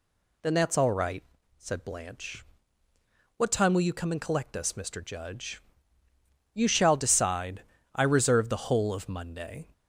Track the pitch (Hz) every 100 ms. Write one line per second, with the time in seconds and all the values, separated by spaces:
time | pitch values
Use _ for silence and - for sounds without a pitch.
0 | _ _ _ _ 160 160 165 - 131 95
1 | 90 95 _ _ _ _ - 90 - 87
2 | 82 117 - - - _ _ _ _ _
3 | _ _ _ _ 233 - 190 180 175 165
4 | 170 160 - 156 - - - - 95 90
5 | 85 85 85 107 - - _ _ _ _
6 | _ _ _ _ _ 208 226 - 170 147
7 | 131 - 95 90 92 98 - _ _ -
8 | 139 139 127 120 117 110 - 120 107 95
9 | - 90 85 82 85 104 160 _